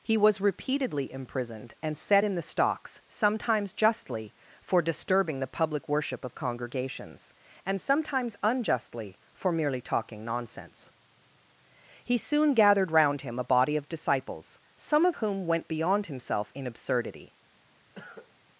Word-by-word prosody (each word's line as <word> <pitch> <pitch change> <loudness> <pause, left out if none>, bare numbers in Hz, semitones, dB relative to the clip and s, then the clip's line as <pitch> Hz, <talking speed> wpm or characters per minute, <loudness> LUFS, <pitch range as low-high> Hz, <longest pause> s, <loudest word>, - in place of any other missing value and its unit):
He 220 -1 +2
was 210 -2 +5
repeatedly 205 - 0
imprisoned 125 -4 -7
and 155 -1 -3
set 200 +6 +4
in 205 -2 0
the 170 - -2
stocks, 165 - 0
sometimes 210 -2 +1
justly, 125 - +1 0.3
for 180 - +3
disturbing 165 -1 +1
the 135 - -1
public 155 0 -2
worship 150 -1 -1
of 125 - -7
congregations, 125 +1 -5 0.3
and 195 0 0
sometimes 275 - +1
unjustly, 125 - 0 0.2
for 185 - -1
merely 145 -6 -1
talking 110 -2 -3
nonsense. 120 0 -4 1.1
He 245 - +1
soon 295 +4 +3
gathered 200 -6 +6
round 145 -3 +5
him 120 -3 -7
a 125 - -1
body 130 +4 +3
of 150 -1 -4
disciples, 145 -5 -1 0.2
some 300 +2 +3
of 360 -1 +3
whom 195 -5 -3
went 165 0 0
beyond 180 +6 +1
himself 125 -7 -3
in 135 -1 -6
absurdity. 120 0 -3
160 Hz, 135 wpm, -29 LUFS, 130-205 Hz, 1.1 s, gathered